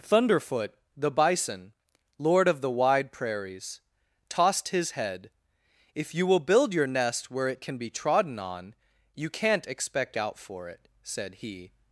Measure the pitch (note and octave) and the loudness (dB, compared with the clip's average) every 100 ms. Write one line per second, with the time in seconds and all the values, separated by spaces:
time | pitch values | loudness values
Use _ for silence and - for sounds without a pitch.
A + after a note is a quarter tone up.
0 | - G#3+ B3 E3+ - B2+ G#2 _ _ - | 4 4 6 2 0 -4 -4 _ _ -4
1 | D3 C3+ D#3 F3+ - F#2+ F#2+ _ _ _ | -2 2 2 2 -4 -8 -14 _ _ _
2 | _ _ D3+ F#3 F#3 D3 C3 B2 B2+ C3+ | _ _ 2 6 4 2 -2 2 4 4
3 | C3+ - A#2+ G#2 F#2+ F#2+ - - _ _ | 0 -6 -6 -4 -8 -12 -14 -16 _ _
4 | _ _ _ - F3+ F#3+ - F#3 E3+ - | _ _ _ 2 4 2 -2 -2 -2 -4
5 | G#2+ F#2 G#2 _ _ _ _ _ _ C#3+ | -6 -6 -14 _ _ _ _ _ _ -10
6 | D3+ D#3+ F#3 F#3 C#3 G#3+ C#4 F3 C3+ C3 | -6 -2 2 2 6 4 4 2 0 0
7 | A#2+ - - C3 C3 B2 - C3 A#2 - | 0 -2 -8 -4 -4 -4 -8 -8 -8 -4
8 | D#3 F3 F3+ A2+ F#2+ F2+ F#2 - _ _ | 2 2 0 -6 -8 -10 -12 -20 _ _
9 | _ - D#3 - A3 G3+ - C3 - C#3 | _ -10 -10 -2 0 0 -2 -8 -4 -4
10 | B2 A2 G#2+ - - F#2 F2 F2 _ _ | -4 -4 -4 -6 -14 -12 -12 -16 _ _
11 | - - G2 F#2+ A2+ F#2 F2+ _ _ | -12 -10 -10 -10 -12 -12 -16 _ _